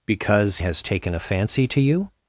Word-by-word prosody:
"Because 105 -2 +1
has 85 -2 -1
taken 95 -3 -3
a 85 - -5
fancy 105 +9 0
to 140 - +1
you?" 165 +8 +1
105 Hz, 185 wpm, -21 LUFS, 90-135 Hz, -, Because